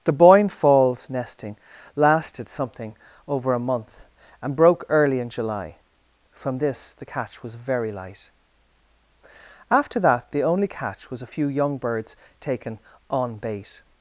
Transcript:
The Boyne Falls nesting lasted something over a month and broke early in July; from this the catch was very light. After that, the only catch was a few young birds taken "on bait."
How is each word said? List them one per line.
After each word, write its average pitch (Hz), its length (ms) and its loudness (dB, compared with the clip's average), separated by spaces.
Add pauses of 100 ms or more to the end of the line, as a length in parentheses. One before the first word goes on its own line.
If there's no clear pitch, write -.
The 160 100 0
Boyne 185 360 8
Falls 135 640 2
nesting 117 460 -8 (380)
lasted 151 520 0
something 113 500 -10 (300)
over 131 260 -2
a 120 60 0
month 120 480 -6 (340)
and 135 140 -6
broke 170 340 4
early 143 300 2
in 120 100 -6
July; 107 520 -6 (500)
from 131 260 -8
this 135 380 -4
the - 100 -16
catch - 400 -10
was 113 120 -12
very 120 360 -4
light. 95 400 -14 (1400)
After 269 300 0
that, 139 320 2
the 143 100 -2
only 180 280 0
catch - 420 -10
was 123 100 -12
a - 140 -16
few 147 140 -2
young 143 320 -2
birds 117 360 -6 (260)
taken 117 380 -6 (300)
"on 123 300 -4
bait." 104 460 -10 (160)